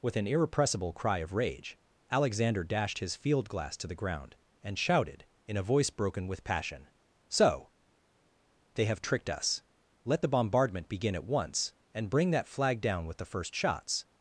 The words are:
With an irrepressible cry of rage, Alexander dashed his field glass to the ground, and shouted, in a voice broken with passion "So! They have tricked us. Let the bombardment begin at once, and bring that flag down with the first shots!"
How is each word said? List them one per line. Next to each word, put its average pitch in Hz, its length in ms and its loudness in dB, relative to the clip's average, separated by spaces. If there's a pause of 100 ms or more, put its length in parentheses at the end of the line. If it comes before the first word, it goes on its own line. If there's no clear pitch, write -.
With 123 140 0
an 104 80 0
irrepressible 135 680 2
cry 101 260 0
of 85 140 -4
rage, 98 440 -2 (320)
Alexander 113 540 2
dashed 104 360 -2
his 92 160 -4
field 139 320 0
glass 78 300 -6
to - 100 -10
the 85 80 -6
ground, 80 400 -4 (280)
and 101 140 -6
shouted, - 500 0 (200)
in 104 100 -2
a 98 60 0
voice 135 280 2
broken 95 360 -2
with 92 160 -6
passion 76 440 -4 (420)
"So! - 400 4 (1040)
They 117 100 2
have 107 160 0
tricked - 300 -2
us. - 320 -4 (420)
Let 151 180 0
the 156 80 0
bombardment 117 600 2
begin 98 260 0
at 82 80 -4
once, 110 500 -4 (200)
and 110 160 -6
bring 160 220 4
that 139 160 0
flag 131 340 0
down 90 260 0
with 80 100 -8
the - 80 -8
first - 300 -6
shots!" - 520 -4 (140)